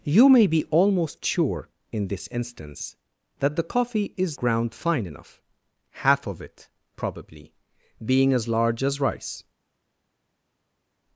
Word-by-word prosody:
You 220 - +7
may 245 -6 +8
be 160 -2 +1
almost 175 -1 +2
sure, - - -1 0.2
in 105 -3 -3
this 100 -1 -5
instance, 120 - -6 0.5
that 145 +3 0
the 165 - 0
coffee 240 0 -1
is 180 -6 -2
ground 115 -1 0
fine 165 - -1
enough, 75 -5 -15 0.5
half - - +2
of - - -6
it, - - -16 0.3
probably, 75 0 -8 0.5
being 135 +3 +4
as 120 -3 0
large 115 +1 +1
as 140 +1 0
rice. 135 - -2
135 Hz, 130 wpm, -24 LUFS, 115-170 Hz, 0.5 s, may